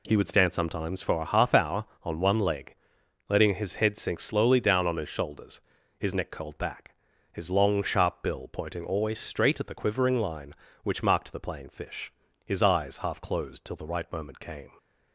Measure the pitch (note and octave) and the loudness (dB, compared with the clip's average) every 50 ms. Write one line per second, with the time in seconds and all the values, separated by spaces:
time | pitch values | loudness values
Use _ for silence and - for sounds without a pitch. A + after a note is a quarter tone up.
0 | _ - A2 G2+ G2 - - G2+ F#2 F2 - - E2+ D#2+ - E2+ D#2+ E2 F#2+ F#2 | _ 2 2 2 2 4 4 4 4 4 4 0 -2 -2 -2 -4 -4 -4 -4 -4
1 | - - F2+ D#2+ D#2+ - - G#2+ A#2+ - - A#2 E2+ D2+ E2 G#2 G#2+ _ _ _ | 0 0 0 0 0 2 4 4 4 6 6 4 4 2 -4 -4 -6 _ _ _
2 | _ E2+ D#2+ D#2+ F2+ F#2+ G2 A2 G2+ F2 D#2 C#2 C2+ - - _ _ _ _ _ | _ -4 -2 2 2 2 4 4 2 0 0 -2 -6 -16 -20 _ _ _ _ _
3 | _ _ _ _ _ _ G#2 G#2 G#2+ G#2 F#2+ F#2+ G#2+ F#2 - - A2+ G#2+ G#2 - | _ _ _ _ _ _ 4 6 6 6 4 0 -4 -6 -2 0 0 0 0 -2
4 | - F#2+ F2 - - - - G#2 A2+ A#2+ B2+ B2+ - G#2 F#2+ F2+ F2+ F2 E2 E2 | -4 -4 -4 -4 -6 -2 2 2 4 6 4 4 4 4 2 4 2 2 0 -2
5 | D2+ - - - F#2 D2+ D2 - - - - - _ _ _ _ _ _ _ _ | -4 -4 -2 -4 -4 -4 -4 -12 -14 -16 -18 -20 _ _ _ _ _ _ _ _
6 | - G2 F2+ F#2 E2+ _ - - D#2 D2+ D#2 _ - E2 - - _ - _ _ | -4 -2 -2 -2 -4 _ -8 -10 -8 -10 -6 _ -4 -4 -4 -8 _ -20 _ _
7 | _ _ _ _ _ _ _ - E2+ D#2+ F2+ G2 G2+ G#2 G#2 G2+ G2 - - G2+ | _ _ _ _ _ _ _ -10 -6 0 2 4 4 4 4 0 0 0 2 2
8 | F2+ F2 - _ - F2 E2 C2+ C2 - - - E2 D#2+ - F2 E2+ E2+ F#2 G2+ | 2 2 2 _ -4 -4 -2 -4 -8 -8 -8 -6 -6 -6 -8 -8 -4 -2 0 0
9 | G#2+ G#2+ A2 - - - - - A2 C3+ D#3 - G#2 - - - - G#2+ G#2+ B2+ | 0 -2 -4 -6 -10 -8 -2 2 2 2 2 0 -6 -8 -8 -2 -2 -2 0 2
10 | B2+ B2+ C3 A#2+ G#2+ F2 D#2+ D2+ C#2+ D2 C#2+ _ - - _ _ - G#2 F#2+ - | 2 2 2 2 0 -2 -4 -6 -10 -14 -18 _ -20 -20 _ _ -4 -4 -2 0
11 | - G2+ F#2 E2+ - - - D#2+ - F2 E2 C#2+ C2+ C2+ _ - F2 - - - | 2 2 2 2 0 -6 -12 -8 -8 -8 -8 -8 -12 -14 _ -12 -12 -10 -10 -12
12 | - - _ _ _ _ _ _ _ - G2+ F2+ G#2 G2 F#2 E2 D2 - - - | -12 -12 _ _ _ _ _ _ _ -6 0 2 4 4 4 4 0 -4 -8 -6
13 | - F2 D#2 - - - F#2+ E2+ D2+ C2+ - - _ - F2 D#2+ D#2 D#2 E2+ F2 | -4 -4 -4 -6 -6 -4 -2 -2 -2 -6 -10 -16 _ -10 -10 -8 -6 -4 -4 -4
14 | E2 _ - E2 D2+ C#2+ C2+ - - - D#2 D2 C#2 - - - _ _ _ _ | -4 _ -8 -8 -8 -8 -12 -14 -12 -12 -12 -12 -14 -16 -20 -20 _ _ _ _
15 | _ _ | _ _